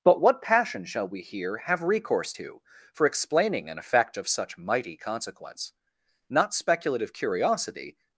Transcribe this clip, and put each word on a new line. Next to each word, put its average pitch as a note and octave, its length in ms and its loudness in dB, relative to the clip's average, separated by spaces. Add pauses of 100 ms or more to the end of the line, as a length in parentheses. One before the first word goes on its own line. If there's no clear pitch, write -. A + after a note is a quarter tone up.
But F3+ 160 8
what B3+ 220 4
passion A3 440 0
shall G#2 220 -4
we F#2 140 -10
here F#2+ 360 -6
have F3 260 -2
recourse E3+ 500 0
to, - 300 -14 (300)
for D#3 140 2
explaining D3 640 0
an D#2+ 100 -10
effect A#2 380 2
of F#2+ 120 -8
such - 300 -4
mighty G2 380 -4
consequence? - 760 -10 (580)
Not E3+ 240 2
speculative C#3+ 580 0
curiosity G2 880 -2 (180)